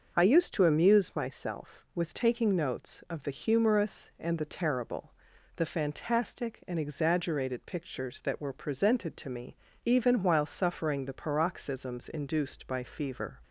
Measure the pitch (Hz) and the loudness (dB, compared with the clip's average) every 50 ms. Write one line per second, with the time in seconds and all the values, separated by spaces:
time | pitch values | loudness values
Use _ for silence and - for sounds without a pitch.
0 | _ _ _ - 175 208 262 339 - - - - 185 165 151 156 165 196 214 208 | _ _ _ 4 4 6 6 6 4 2 2 4 4 6 6 6 6 6 6 6
1 | 190 - - 156 131 131 - - - 113 101 - - - - - _ _ _ 175 | 4 2 -4 -4 -4 -4 -6 -6 -6 -6 -6 -6 -12 -16 -20 -20 _ _ _ -4
2 | 170 - - - - 233 240 - 233 214 196 175 156 131 120 - - - - - | -4 -4 -4 0 0 0 2 2 0 2 2 2 2 0 -2 -4 -6 -14 -16 -16
3 | - _ 170 147 - 143 139 - - - 220 226 226 220 214 208 208 202 - - | -10 _ -8 -6 -6 -6 -8 -4 0 2 2 4 4 4 4 4 2 0 -4 -14
4 | - - _ - - 170 170 160 156 - - - 175 156 135 127 117 - - - | -16 -18 _ -8 -2 -2 -2 -2 -2 -6 -4 -2 0 0 0 0 -2 -4 -6 -8
5 | - - _ _ - _ _ - _ _ - - 165 - - 170 151 147 147 - | -8 -12 _ _ -20 _ _ -20 _ _ -4 -4 -4 -2 0 -2 -2 -2 -4 -6
6 | - - 233 233 233 - - - 247 233 - _ - - 175 165 151 147 143 - | -4 0 0 0 0 -2 -6 -6 -6 -6 -6 _ -10 -6 -4 -4 -4 -4 -2 0
7 | 156 160 175 180 - 180 156 143 131 131 127 117 _ - - 165 - - - - | 2 2 2 2 0 0 -2 0 0 -2 -4 -6 _ -6 -8 -8 -6 -8 -6 -6
8 | 135 123 - - - 143 - - 151 139 131 - - 151 139 - 196 208 254 233 | -6 -6 -6 -4 -4 -4 -4 -2 -6 -8 -8 -6 -6 -6 -2 2 2 2 2 2
9 | - 160 - - - 143 123 120 123 135 - _ _ _ _ _ _ 233 247 254 | -2 -6 -8 -6 -8 -8 -8 -8 -10 -12 -16 _ _ _ _ _ _ 2 2 4
10 | 214 247 247 220 175 185 165 151 147 - - - 190 175 - - 165 156 143 139 | 4 4 2 4 4 4 4 4 2 0 -2 0 0 0 0 0 -2 -2 0 -2
11 | 135 131 135 - - 160 147 151 160 180 - - - - 135 127 - 131 123 123 | -4 -6 -8 -6 -4 -2 0 0 0 0 -2 -6 -6 -6 -6 -4 -4 -6 -8 -8
12 | - - - 151 147 135 160 156 143 - - - - - 131 127 123 - - - | -8 -8 -6 -6 -4 -2 -2 -2 -2 -2 -6 -14 -8 -6 -4 -4 -4 -8 -6 -6
13 | 147 135 123 - 107 - 135 - - _ | -4 -4 -4 -6 -6 -8 -8 -14 -20 _